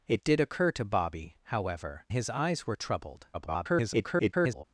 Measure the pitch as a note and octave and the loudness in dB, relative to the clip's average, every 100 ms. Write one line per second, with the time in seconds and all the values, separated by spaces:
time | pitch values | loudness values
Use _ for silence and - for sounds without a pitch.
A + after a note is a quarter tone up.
0 | - A#2 - D3+ C#3 - F3+ - G#2 G#2 | 0 0 4 2 2 2 0 2 0 2
1 | E2+ D#2+ D#2+ _ - A2+ F#2+ F2 D2+ D2 | 0 -4 -12 _ -6 -4 -2 -6 -8 -12
2 | _ B2 A#2 B2 D#3+ E3+ - G#2 - F#2 | _ -4 -2 -2 -2 -2 -4 -6 -2 -4
3 | D2+ C2+ - F2 - D#2 F2 F3 A2+ A2 | -4 -16 -12 -10 -4 -4 2 2 4 0
4 | - F3 G#2 - E3 G2 - | 2 2 2 4 2 0 -10